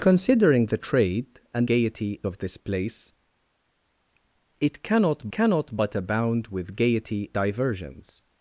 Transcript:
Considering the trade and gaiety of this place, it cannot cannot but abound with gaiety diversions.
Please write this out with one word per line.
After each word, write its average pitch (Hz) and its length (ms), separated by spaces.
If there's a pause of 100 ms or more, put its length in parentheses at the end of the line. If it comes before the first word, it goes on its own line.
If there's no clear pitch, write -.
Considering 185 640
the 110 140
trade 110 480 (260)
and 120 160
gaiety 113 600
of 95 140
this - 180
place, - 560 (1500)
it - 240
cannot 185 480
cannot 190 460
but 104 180
abound 110 540
with 95 260
gaiety 110 600
diversions. 101 880 (180)